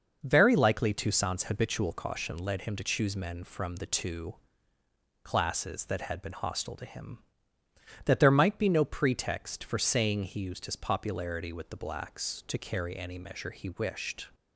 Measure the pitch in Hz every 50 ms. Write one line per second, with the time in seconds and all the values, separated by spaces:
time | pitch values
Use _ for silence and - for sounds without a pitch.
0 | _ _ _ _ - 131 143 147 190 247 254 170 123 107 110 - 123 107 101 -
1 | - 107 95 - - 92 92 92 - - 101 - 113 - - - 107 82 - -
2 | - - - - - - - 82 90 101 98 95 - 113 104 98 - - - -
3 | 110 101 98 98 92 85 87 87 87 - - - 95 87 87 87 85 - - -
4 | - 95 82 85 82 80 - - _ _ _ _ _ _ _ _ _ _ _ _
5 | _ _ _ _ _ - - 104 85 82 - - - 82 82 - - - 98 98
6 | - - 82 95 - 87 87 - - 85 - - - - - - 123 - - 117
7 | 107 110 117 - _ _ _ _ _ _ _ _ _ _ _ _ _ - - -
8 | - - 131 - 147 139 139 139 156 202 - - 220 202 175 156 143 - - -
9 | 160 131 127 - - - - - - - - - - - - 110 - - - 123
10 | 113 107 104 104 95 92 - 107 98 92 92 - - - - - - - 98 95
11 | - 104 95 90 87 87 85 85 85 85 85 85 80 _ - - 87 82 78 76
12 | 76 - _ - - - - - - - - - - - - 95 87 87 90 90
13 | 90 87 87 90 90 90 90 - - 80 - - - 92 87 - 113 92 - -
14 | - - - - - - - _ _ _ _